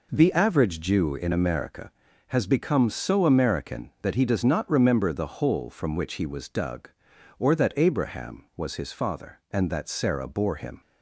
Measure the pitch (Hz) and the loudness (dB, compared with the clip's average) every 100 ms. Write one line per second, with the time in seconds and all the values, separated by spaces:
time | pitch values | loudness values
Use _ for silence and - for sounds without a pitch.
0 | _ 120 175 160 214 165 110 80 82 101 | _ 4 4 4 2 4 2 2 2 2
1 | 78 67 87 87 90 78 - - - _ | 2 0 0 2 2 0 -4 -10 -16 _
2 | _ _ _ 127 95 127 - 143 120 - | _ _ _ -2 0 -2 2 2 2 0
3 | - 196 170 131 123 82 - 58 60 _ | -2 2 4 4 4 0 -4 -10 -10 _
4 | 101 101 120 113 120 185 - 147 123 120 | -2 0 0 2 2 0 2 4 4 4
5 | 95 76 76 - 143 82 60 - 82 78 | 0 -2 -6 -2 -2 -2 -6 -6 -4 -2
6 | 78 - 78 69 - - 71 62 - _ | -4 -4 -6 -6 -6 -6 -6 -8 -16 _
7 | _ - - _ - 160 120 - 170 120 | _ -20 -20 _ 0 2 0 2 0 0
8 | 71 - 60 60 _ - 78 - 73 - | -6 -8 -12 -14 _ -8 -6 -6 -10 -6
9 | 117 78 69 - _ 101 90 80 - - | -6 -4 -12 -20 _ -2 0 -2 -6 -4
10 | 107 71 65 101 104 82 60 - _ _ | -2 -2 -4 -2 -2 -2 -10 -14 _ _